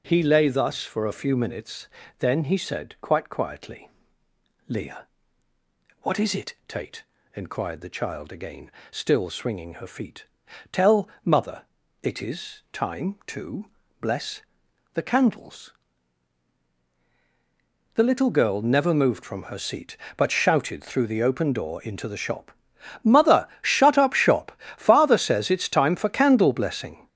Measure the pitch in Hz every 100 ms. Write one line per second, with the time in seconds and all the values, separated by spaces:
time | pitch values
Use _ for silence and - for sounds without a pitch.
0 | - 170 151 151 151 131 123 - - 110
1 | 107 - 139 131 117 - - - - -
2 | - _ 123 147 139 190 - 85 73 -
3 | - 156 - - 78 71 - - - _
4 | _ _ _ _ _ _ - 110 71 -
5 | - _ _ _ _ _ _ _ _ _
6 | - 190 214 147 - - - 90 - -
7 | _ _ _ - 90 - 92 82 87 -
8 | 101 78 76 85 87 73 - - - -
9 | - 139 90 - 123 98 85 80 117 -
10 | 117 - - _ _ - - - 190 220
11 | 196 - - 147 - - _ _ _ _
12 | 127 - 107 175 - - _ - 101 85
13 | 175 202 - - 78 123 - _ _ _
14 | 113 117 - - _ _ _ _ _ -
15 | - 262 254 - - - - _ _ _
16 | _ _ _ _ _ _ _ _ _ _
17 | _ _ _ _ _ _ _ _ _ -
18 | 240 254 262 151 113 101 113 139 160 156
19 | 135 107 - 95 - 98 - - - -
20 | - - - - - 160 - 80 - 131
21 | 113 110 120 127 160 117 80 82 117 101
22 | 110 101 - - - _ _ _ - -
23 | 220 269 311 147 - - - - 277 277
24 | 262 - - 113 - - - - - 247
25 | 294 226 - 107 107 185 - 160 139 175
26 | 208 - 277 254 165 120 98 - 85 71
27 | _